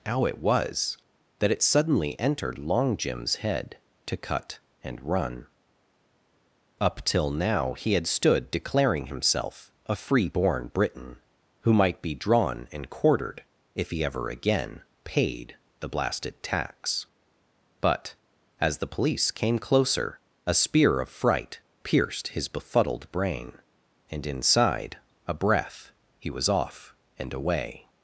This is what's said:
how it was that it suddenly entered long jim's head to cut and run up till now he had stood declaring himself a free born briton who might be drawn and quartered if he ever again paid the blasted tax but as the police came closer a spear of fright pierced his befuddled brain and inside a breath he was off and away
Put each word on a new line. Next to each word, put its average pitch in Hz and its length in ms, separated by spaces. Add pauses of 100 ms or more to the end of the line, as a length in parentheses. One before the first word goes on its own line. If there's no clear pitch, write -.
how 120 200
it 69 140
was - 580 (420)
that 104 120
it - 120
suddenly 135 560
entered 110 380
long 98 400
jim's 60 380
head - 420 (280)
to - 120
cut - 420 (240)
and 62 180
run 67 460 (1300)
up - 260
till 78 240
now 76 440
he - 200
had 85 140
stood - 420
declaring 87 580
himself - 640 (140)
a 107 100
free 117 320
born 73 400
briton 64 500 (440)
who 113 120
might 95 260
be 80 140
drawn 71 580
and 73 160
quartered - 560 (300)
if - 160
he 78 140
ever 62 260
again 62 520 (220)
paid 62 520 (240)
the 73 80
blasted - 540
tax - 640 (760)
but - 340 (440)
as 78 180
the - 80
police - 460
came 113 260
closer - 640 (260)
a 90 80
spear 98 460
of 67 100
fright - 500 (240)
pierced - 440
his 71 200
befuddled 73 640
brain 76 420 (560)
and 73 160
inside 67 720 (300)
a 82 60
breath 95 580 (260)
he - 120
was 64 180
off - 460 (240)
and 65 160
away 67 560 (140)